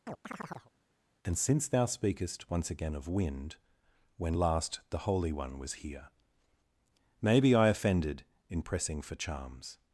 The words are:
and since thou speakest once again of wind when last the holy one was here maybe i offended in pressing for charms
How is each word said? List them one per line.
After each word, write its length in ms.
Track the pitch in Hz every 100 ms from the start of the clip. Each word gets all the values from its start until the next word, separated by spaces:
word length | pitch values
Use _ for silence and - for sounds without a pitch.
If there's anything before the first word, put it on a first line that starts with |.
| - - - - - - - _ _ _ _ _
and 140 | - 87
since 300 | - 151 -
thou 180 | 127
speakest 640 | 120 - 104 92 90 - -
once 220 | 85 80
again 240 | 78 78
of 120 | 73 76
wind 500 | 98 82 69 73 - _ _ _ _ _ -
when 160 | 82
last 480 | 85 85 80 - - _
the 100 | 80
holy 320 | - 95 85
one 260 | 73 67 67
was 260 | 67 -
here 240 | 78 69 65 _ _ _ _ _ _ _ _ _ _ _
maybe 340 | 107 123 135
i 140 | 120 110
offended 560 | 104 104 90 76 71 - _ _
in 140 | 82
pressing 400 | - 90 - 78
for 140 | - 76
charms 640 | - 69 65 65 - - _